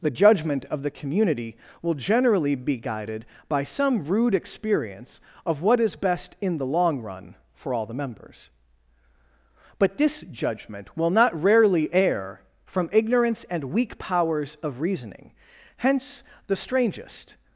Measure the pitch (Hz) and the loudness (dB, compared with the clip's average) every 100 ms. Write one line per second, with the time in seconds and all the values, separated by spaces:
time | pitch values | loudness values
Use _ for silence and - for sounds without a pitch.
0 | 156 131 208 196 151 139 - 143 143 - | -2 6 6 6 2 -4 -4 -4 -4 -6
1 | 143 175 208 120 113 - - - 170 147 | -2 0 2 0 -6 -12 -20 -8 -4 -2
2 | 123 233 254 202 147 135 127 127 123 107 | 0 2 4 2 2 -2 -2 -4 -4 -6
3 | 107 110 - - _ 143 143 - 277 233 | -6 -8 -10 -20 _ -4 -2 -2 0 0
4 | 143 208 240 190 - - 214 190 110 95 | 0 0 2 0 -4 -10 -2 0 -2 -10
5 | 123 - - - - 143 180 233 226 - | -16 -20 -20 -8 -4 -2 2 4 2 0
6 | 190 175 - - 190 165 131 160 175 139 | -2 -2 -6 -6 -4 -2 -2 2 0 0
7 | 110 95 98 - _ _ 143 120 110 123 | -8 -12 -14 -20 _ _ -4 -4 -4 -6
8 | 139 107 - - - _ _ _ _ _ | -8 -10 -18 -20 -20 _ _ _ _ _
9 | _ _ _ _ _ _ - _ 196 - | _ _ _ _ _ _ -20 _ 0 4
10 | 294 - - 117 135 107 - 101 98 - | 0 0 -12 -4 -4 -4 -10 -14 -10 -2
11 | 165 202 233 156 180 226 214 175 151 180 | 2 4 4 4 4 6 6 4 2 2
12 | 190 113 95 98 _ _ - 190 175 214 | 2 0 -6 -12 _ _ -6 -4 2 2
13 | 220 247 233 226 - 175 135 180 247 - | 4 2 2 -2 -6 -6 -2 -2 -2 -6
14 | - 180 165 156 139 - 151 123 170 175 | -4 0 0 0 -4 -6 -8 -4 -2 -2
15 | 117 - - _ _ - - _ 262 277 | -6 -16 -20 _ _ -20 -20 _ 0 0
16 | - - - - - 190 - 254 240 - | -2 -12 -14 -20 -4 -4 -2 0 0 -2
17 | - - - - _ | -12 -16 -18 -20 _